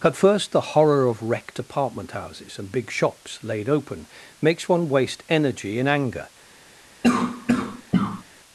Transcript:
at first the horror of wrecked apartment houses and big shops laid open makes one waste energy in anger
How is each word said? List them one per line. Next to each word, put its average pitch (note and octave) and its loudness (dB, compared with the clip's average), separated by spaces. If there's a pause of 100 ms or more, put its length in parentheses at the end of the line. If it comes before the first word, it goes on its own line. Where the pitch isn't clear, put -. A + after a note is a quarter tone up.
at D#3 4
first G3 4
the D3 4
horror D3 4
of A#2 0
wrecked A2+ -4
apartment A#2+ -6
houses - -12
and G2 -12
big A#2 -4
shops - -4
laid A2 -6
open C#3 -4 (340)
makes E3 0
one F3 2
waste C3 0
energy B2 0
in B2+ 0
anger C3 -2 (2250)